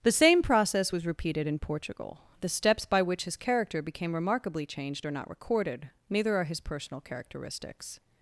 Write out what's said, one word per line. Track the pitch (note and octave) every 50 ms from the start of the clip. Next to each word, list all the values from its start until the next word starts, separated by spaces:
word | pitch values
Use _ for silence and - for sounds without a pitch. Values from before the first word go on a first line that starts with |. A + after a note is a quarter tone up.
| -
The | A#3+
same | - - D#4 D#4+ F4 F4+
process | E4 - B3+ A3 G#3 - - G3 F#3+ -
was | - F3 E3
repeated | E3+ E3 - - E3 D#3 D3+ D3+
in | D3+ D3 D3+
Portugal. | - - D3+ D3+ - - - - - - - - - - _ _
The | -
steps | F3 - - - G#3+ A3 - -
by | _ G3+ F#3+
which | F#3 F3 F#3 - -
his | F3+ -
character | - - - B3 A#3+ G#3+ - - D#3+
became | D3 D#3+ - - F3+ E3+ E3
remarkably | E3 E3+ F#3+ A3+ B3+ - F#3+ D#3+ D#3+ D3
changed | - - - C#3 C#3 C#3+ - -
are | D3+
not | C#3+ C#3 -
recorded, | - - _ - - A#3 A3 G3 D#3+ B2 C3+ D3 C3+ _ _ _
neither | _ G3 G#3 G#3+ A3 G#3+
are | F#3+ F3
his | D3 E3 -
personal | _ - D#3 C#3+ - - C3+ C3
characteristics. | _ - B2+ B2 - _ - C3+ B2 - - - - - - _ - - - - _ _ _ _